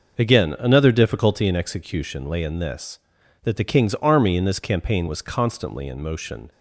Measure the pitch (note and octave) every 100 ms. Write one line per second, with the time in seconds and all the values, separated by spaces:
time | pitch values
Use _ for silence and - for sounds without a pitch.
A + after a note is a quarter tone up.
0 | _ - A2+ B2 E2 - B2 C3+ C#3 A#2
1 | A2 - C3+ A#2 G2+ F2+ E2 F2+ - E2+
2 | C#2+ C#2+ C2+ E2+ D#2 E2 E2 B1+ - -
3 | _ _ _ _ - G#2+ A2 D3 A2 A#2
4 | D3+ D3+ G#2 F2 F#2+ F#2 - F#2 - G2+
5 | E2+ D2+ - - A#2+ - D2 A#1 C#2 C2
6 | D#2 D#2+ - A1+ A1+ _